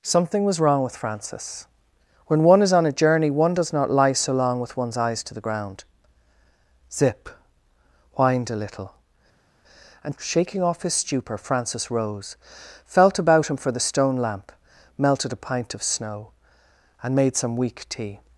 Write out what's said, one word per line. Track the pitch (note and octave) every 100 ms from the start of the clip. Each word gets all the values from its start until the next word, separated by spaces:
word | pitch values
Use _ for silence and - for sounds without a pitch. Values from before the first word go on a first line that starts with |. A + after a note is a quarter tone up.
Something | - F3 F3 G#3
was | G3+ E3+
wrong | D#3 C#3
with | B2+ -
Francis. | A2+ G#2+ - - - - - _ _ _ _ _
When | _ D#3
one | D#3+ G3
is | G3+
on | F3+ E3
a |
journey | C3+ D#3 D#3+ D3+
one | C#3+ E3
does | F3+ E3
not | D3+ C#3
lie | C3+ C3+
so | C3 -
long | C3 B2+ B2
with | A#2+
one's | - A#2+ A#2
eyes | A#2 A2+
to | -
the | G#2+ A2
ground. | G#2+ G2+ F#2+ - _ _ _ _ _ _ _ _ _ _
Zip | - C#3 - - - _ _ _ _ _ _ _
whined | - C3 B2+ A#2
a | A2
little; | G#2 - F#2+ _ _ _ _ _ _ _ _ - - -
and | D3+ -
shaking | - E3 F3+ G3
off | F3 E3
his | F3
stupor, | - - C3+ - G#2+
Francis | - B2+ A#2 A2+ -
rose, | A#2 G#2+ G#2 - - - - - -
felt | _ - F#3+ F#3+
about | E3+ D#3+ D3
him | C#3
for | C3+
the | A#2+
stone | - - C3+ B2+
lamp, | A#2 G2+ - _ _ _ _ -
melted | C#3 C#3 B2+
a | A#2+
pint | - B2+ A#2
of | G#2+
snow, | - - A2 G#2 A2 _ _ _ _ _ _ _
and | B2+
made | C3 C3+ -
some | A#2+ A#2
weak | B2 - -
tea. | - G#2+ G2+ _